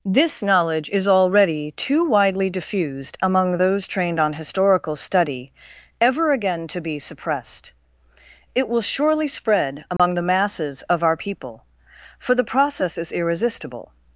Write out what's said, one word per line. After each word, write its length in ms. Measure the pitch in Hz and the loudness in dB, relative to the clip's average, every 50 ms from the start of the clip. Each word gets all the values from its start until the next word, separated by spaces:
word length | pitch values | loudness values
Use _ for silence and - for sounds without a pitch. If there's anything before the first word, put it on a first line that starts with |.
| _ | _
This 380 | 196 190 254 330 330 - - | 2 2 4 4 4 2 2
knowledge 480 | 208 202 196 180 170 165 160 160 156 - | 4 4 2 2 2 2 -2 -2 -4 -2
is 180 | - 196 190 | -2 0 2
already 600 | 202 190 190 185 185 185 208 202 170 156 151 147 151 | 4 4 4 4 4 4 4 4 4 2 -4 -6 -6
too 360 | - - - - 277 311 339 | -6 -6 -2 0 0 0 2
widely 440 | 320 233 202 196 196 185 190 196 190 | 2 4 4 4 2 2 0 -2 -2
diffused 680 | 180 185 - - - 196 170 143 135 135 135 - - - | -2 -6 -6 -4 -4 -2 -2 -2 -4 -6 -8 -8 -4 -2
among 380 | 185 185 190 185 185 185 180 | -2 2 2 2 2 2 2
those 320 | 175 185 185 196 202 190 - | 2 2 2 2 0 -2 -4
trained 280 | - 202 180 175 170 | -2 -2 -2 -2 0
on 160 | 165 156 151 151 | 0 0 0 -2
historical 640 | 156 156 - - 190 190 196 190 180 - 160 151 | -2 -4 -2 0 2 4 4 4 2 0 -4 -2
study 560 | - - - 214 185 170 151 135 127 127 - _ _ - - - - - _ _ _ | -2 -2 2 2 2 2 2 -2 -8 -10 -14 _ _ -20 -20 -20 -20 -20 _ _ _
ever 300 | 233 254 247 294 330 311 | 2 2 2 2 0 0
again 380 | 285 240 202 190 175 165 165 156 | 0 0 0 -2 -2 -2 -6 -6
to 120 | - 180 | -8 -6
be 200 | 151 160 151 147 | -6 -6 -6 -2
suppressed. 720 | - - - - - 170 151 131 - - - - - - _ _ _ _ _ _ _ _ _ - - - - _ _ _ _ | -4 -4 -4 -4 -4 -4 -4 -4 -4 -6 -8 -6 -8 -10 _ _ _ _ _ _ _ _ _ -20 -20 -20 -20 _ _ _ _
It 140 | 254 269 - | -2 -2 0
will 180 | 240 233 214 | -2 0 0
surely 400 | - - - 294 311 311 311 311 | 0 0 2 2 0 2 0 0
spread 560 | 277 - - _ 226 214 190 147 135 139 151 - _ | -2 -2 -2 _ 2 2 2 2 -2 -6 -10 -10 _
among 220 | - 185 180 180 | 0 0 2 2
the 160 | 180 175 175 180 | 2 -2 0 0
masses 540 | 185 190 202 202 - - 156 143 139 - | 0 0 2 0 0 -2 -2 -4 -4 -8
of 200 | - - 175 156 | -2 -2 -2 0
our 140 | 170 160 165 | 2 0 0
people, 480 | 160 - 202 196 _ - 123 110 113 _ _ _ _ _ _ - - - - - _ | -2 -4 -10 -8 _ -10 -14 -14 -14 _ _ _ _ _ _ -20 -20 -20 -20 -20 _
for 160 | - - 247 | -2 0 0
the 100 | 233 226 | 0 0
process 540 | - - 262 277 294 285 - 196 170 - 165 | 0 0 0 0 2 0 -2 -2 -2 -2 -2
is 120 | 170 - | -4 -4
irresistible. 840 | - 175 170 170 170 165 214 240 - - - 131 120 117 - - _ _ _ _ _ | -4 -2 -2 -2 0 0 0 0 -2 -2 -4 -8 -10 -12 -14 -16 _ _ _ _ _